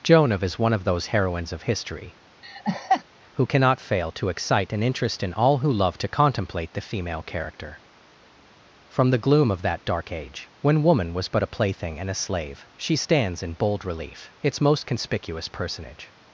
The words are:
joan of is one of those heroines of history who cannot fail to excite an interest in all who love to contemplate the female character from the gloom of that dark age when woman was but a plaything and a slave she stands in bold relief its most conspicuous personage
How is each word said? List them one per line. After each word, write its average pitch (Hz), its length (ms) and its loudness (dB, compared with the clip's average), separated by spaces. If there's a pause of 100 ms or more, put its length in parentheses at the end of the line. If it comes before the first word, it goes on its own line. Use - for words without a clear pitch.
joan 160 280 6
of 95 120 2
is 92 140 -2
one 113 160 2
of 101 100 0
those 90 240 0
heroines 87 460 0
of 85 100 -10
history - 520 -6 (1200)
who 123 120 2
cannot 131 340 4
fail 85 320 -2
to - 160 -4
excite 98 440 0
an 107 100 0
interest 123 400 -2
in 92 100 -2
all 131 260 4
who 139 140 2
love 95 260 2
to - 100 -4
contemplate 101 680 0
the 101 60 -4
female 87 420 -6
character 82 580 -10 (1080)
from 127 240 4
the 127 60 2
gloom 139 340 4
of 87 100 -4
that 87 220 -2
dark 87 260 -4
age 73 400 -10 (120)
when 147 200 4
woman 107 320 4
was 92 140 -2
but 104 160 0
a - 40 -4
plaything 90 520 -2
and 95 100 -4
a 92 40 -4
slave 78 520 -6 (100)
she - 200 -2
stands 113 480 0
in 85 100 -6
bold 104 320 0
relief 80 560 -8
its - 180 -2
most 147 280 2
conspicuous 98 600 -6
personage 78 640 -10 (240)